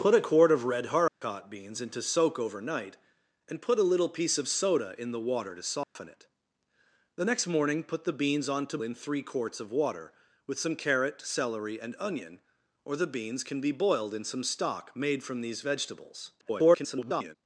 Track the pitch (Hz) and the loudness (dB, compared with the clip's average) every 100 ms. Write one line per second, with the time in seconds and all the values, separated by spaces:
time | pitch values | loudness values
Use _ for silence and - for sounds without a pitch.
0 | 202 220 - 156 165 147 123 123 117 151 | 8 6 6 8 8 8 4 0 2 2
1 | 165 _ 117 101 95 101 98 110 120 123 | 2 _ -6 -6 -10 -14 -12 -10 -8 -6
2 | 113 165 160 - 113 101 120 151 98 - | -2 2 2 2 -4 -4 -4 -6 -6 -16
3 | _ _ _ _ - 160 - 226 185 180 | _ _ _ _ -12 -6 0 4 4 4
4 | 170 180 165 - 127 - 190 160 101 95 | 2 0 0 0 0 0 2 2 0 -8
5 | 120 117 113 123 98 87 - 147 143 - | -6 -4 -2 -2 -2 -8 -6 -6 -6 -10
6 | 82 - _ _ _ _ _ _ _ _ | -16 -18 _ _ _ _ _ _ _ _
7 | _ - 185 240 180 160 147 156 156 160 | _ -4 -2 0 0 2 2 -2 -4 -4
8 | 170 139 143 147 135 139 139 156 113 120 | -4 -2 0 0 -2 -4 -4 -6 -6 -8
9 | - 147 - 135 113 - 107 127 143 90 | -4 -4 -4 -4 -4 -6 -4 0 0 -2
10 | 80 _ _ _ - 139 165 156 151 131 | -12 _ _ _ -8 -4 -2 -2 0 2
11 | 135 - - - 123 110 107 110 117 120 | 2 -4 -6 -2 -2 -2 -6 -6 -10 -6
12 | 208 151 82 90 _ _ _ _ - 147 | -4 -4 -8 -18 _ _ _ _ -8 -2
13 | 170 127 110 127 - 139 143 139 202 139 | -2 -2 -4 -6 -6 -2 -2 0 2 2
14 | 107 107 107 131 120 - 175 92 - 123 | 0 -4 -6 -4 -4 -2 -2 -4 -8 -4
15 | 143 139 135 127 117 110 143 139 - 98 | -2 -2 -4 -6 -6 -6 -4 -4 -4 -10
16 | - - - _ - 104 165 170 143 131 | -16 -16 -18 _ -6 4 8 8 4 -6
17 | 117 156 85 78 | -2 -4 -4 -12